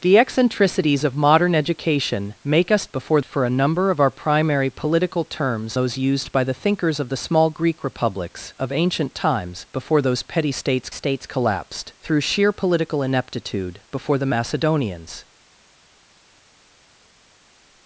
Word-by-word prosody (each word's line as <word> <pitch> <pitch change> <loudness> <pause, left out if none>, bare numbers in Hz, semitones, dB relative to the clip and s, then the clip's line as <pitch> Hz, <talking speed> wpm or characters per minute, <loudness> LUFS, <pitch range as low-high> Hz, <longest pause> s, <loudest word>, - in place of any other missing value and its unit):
The 185 +3 +7
eccentricities 200 - +3
of 140 -3 0
modern 160 +4 +5
education 150 -9 0
make 160 +6 +2
us 210 -2 +3
before 145 +3 +1
for 130 0 -1
a 125 +1 -1
number 165 +8 +2
of 185 - 0
our 140 -2 +5
primary 150 -2 +1
political 165 +5 -1
terms 120 -7 -4
those 125 -1 -1
used 135 +1 -1
by 130 -1 +2
the 130 - -1
thinkers 165 +1 -1
of 130 - -5
the 135 - -3
small 160 -1 +3
Greek 165 0 -2
republics 100 -9 -5
of 135 0 -5
ancient 160 -1 -1
times 95 - -2
before 150 +3 +1
those 125 -3 0
petty 155 -5 -2
states 130 -1 -2
states 135 -3 -4
collapsed, 110 - -3
through 155 -2 0
sheer 200 +7 +3
political 165 -7 -1
ineptitude, 125 -8 -4
before 140 +1 -1
the 140 - -3
Macedonians. 120 - -2
145 Hz, 140 wpm, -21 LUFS, 130-165 Hz, -, The